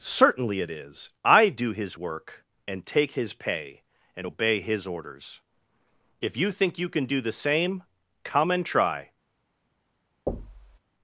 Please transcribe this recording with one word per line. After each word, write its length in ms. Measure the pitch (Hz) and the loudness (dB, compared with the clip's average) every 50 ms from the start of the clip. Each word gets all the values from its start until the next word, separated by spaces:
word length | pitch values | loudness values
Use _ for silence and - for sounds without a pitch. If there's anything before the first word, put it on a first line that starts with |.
| - | -4
"Certainly 580 | - - - 254 285 - - 127 110 101 95 | -2 6 6 6 6 6 0 -2 -2 -2 -2
it 100 | 90 80 | -4 -4
is. 400 | 80 78 69 71 71 - - - _ _ - | -6 -10 -10 -14 -14 -16 -16 -18 _ _ 4
I 260 | 117 151 208 226 202 | 6 8 8 8 4
do 240 | 135 113 123 117 101 | 2 -2 -2 -2 -2
his 220 | 101 107 92 | -4 -6 -6
work, 520 | - 82 87 85 80 80 _ - - - _ _ _ _ _ - | -6 -8 -8 -6 -6 -8 _ -16 -20 -20 _ _ _ _ _ -6
and 180 | 98 95 - | -6 -6 -8
take 280 | - - 151 147 139 - | 2 2 2 2 2 -2
his 180 | 135 120 104 | -4 -4 -4
pay, 500 | - _ - 113 92 80 76 69 69 _ _ _ _ _ _ _ _ | -6 _ -4 -4 -4 -4 -6 -12 -18 _ _ _ _ _ _ _ _
and 140 | 95 90 | -8 -8
obey 360 | 90 78 - 113 113 110 101 | -8 -4 0 2 2 2 2
his 280 | 87 107 110 101 90 | 0 -2 -2 -2 -2
orders. 520 | 95 87 82 78 73 69 71 - - - - _ _ _ _ _ _ _ _ _ _ _ _ _ _ _ _ | -6 -8 -8 -8 -12 -16 -16 -18 -18 -18 -20 _ _ _ _ _ _ _ _ _ _ _ _ _ _ _ _
If 160 | - 120 - | -6 -4 -2
you 140 | 113 170 208 | 0 -2 -2
think 300 | 185 - 196 180 - - | 2 0 -2 -2 0 -4
you 100 | 180 175 | -6 -2
can 160 | - 160 135 | -2 -2 -2
do 160 | 120 139 135 | 0 -2 -2
the 100 | 113 113 | -2 -2
same, 520 | 104 - - 147 147 160 170 180 196 185 - _ _ _ _ _ _ _ _ | -4 -2 0 0 2 2 2 0 -2 -6 -10 _ _ _ _ _ _ _ _
come 260 | - - 139 156 175 | 0 2 2 2 2
and 160 | 180 180 175 | 0 -2 -2
try. 460 | - - 127 98 85 78 71 65 - _ _ _ _ _ _ _ _ _ _ _ _ _ _ _ _ _ _ _ _ _ _ _ - - - - - - - - - - _ _ _ _ _ | 2 2 4 4 4 0 -4 -10 -16 _ _ _ _ _ _ _ _ _ _ _ _ _ _ _ _ _ _ _ _ _ _ _ -6 -6 -6 -12 -16 -20 -20 -20 -20 -20 _ _ _ _ _